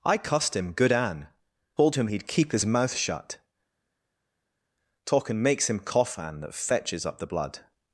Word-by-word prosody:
"I 205 - +4
cussed 150 -6 0
him 90 -2 -3
good 125 +7 +4
an' 100 -12 0 0.5
told 150 0 +5
him 125 -5 +1
he'd 105 -2 -5
keep 160 -6 +2
his 110 -2 +3
mouth 120 +3 +2
shut. - - -3 1.7
Talkin' 120 -5 0
makes 140 +1 +4
him 110 -4 -2
cough 125 +2 0
an' 80 -3 -9
that 75 - -11
fetches - - -1
up - - -6
the - - -7
blood... - - -5
120 Hz, 165 wpm, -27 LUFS, 100-140 Hz, 1.7 s, told